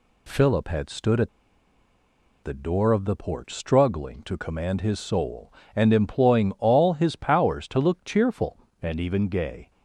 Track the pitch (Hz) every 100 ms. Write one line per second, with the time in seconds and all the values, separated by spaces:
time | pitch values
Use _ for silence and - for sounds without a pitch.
0 | _ _ - - 139 90 - 78 - -
1 | 110 117 110 _ _ _ _ _ _ _
2 | _ _ _ _ 73 69 69 92 110 107
3 | 98 101 - 69 - - - 131 139 92
4 | 67 67 - 90 - 80 85 95 98 101
5 | - 98 67 60 - - - - 110 110
6 | 101 - 127 117 98 - 113 131 175 151
7 | 165 - - 156 123 73 - 131 151 180
8 | - 208 247 - 73 - _ _ 85 80
9 | 87 98 101 90 76 60 - _